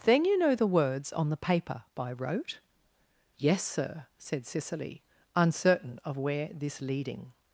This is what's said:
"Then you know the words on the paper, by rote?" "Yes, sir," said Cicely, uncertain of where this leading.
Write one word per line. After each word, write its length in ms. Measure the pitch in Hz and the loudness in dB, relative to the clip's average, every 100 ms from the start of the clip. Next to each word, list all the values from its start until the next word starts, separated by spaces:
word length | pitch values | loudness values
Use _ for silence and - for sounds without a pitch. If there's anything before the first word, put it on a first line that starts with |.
"Then 220 | - 262 | 6 4
you 100 | 359 | 4
know 200 | 392 320 | 4 4
the 120 | 254 214 | 4 4
words 460 | 180 139 135 143 | 4 4 -2 -4
on 160 | - 151 | -2 -2
the 80 | 151 | -2
paper, 460 | - 175 - 131 - | 2 0 0 -10 -10
by 200 | - 123 | -8 -8
rote?" 460 | 123 131 190 349 - _ _ _ _ _ _ _ _ | -6 -4 -4 -6 -14 _ _ _ _ _ _ _ _
"Yes, 240 | 143 185 | 2 2
sir," 460 | - - 135 160 131 _ | 0 -4 -4 -8 -16 _
said 280 | - 147 117 | -8 -8 -4
Cicely, 580 | 165 - 156 135 165 _ _ _ 175 | -8 -6 -8 -8 -12 _ _ _ 2
uncertain 640 | 170 - 185 180 123 127 - | 2 4 4 4 -2 -12 -10
of 100 | 139 | -6
where 320 | 143 147 151 | -4 -4 -6
this 260 | 160 143 - | -8 -8 -6
leading. 540 | 135 135 131 120 131 _ _ | -6 -4 -6 -10 -14 _ _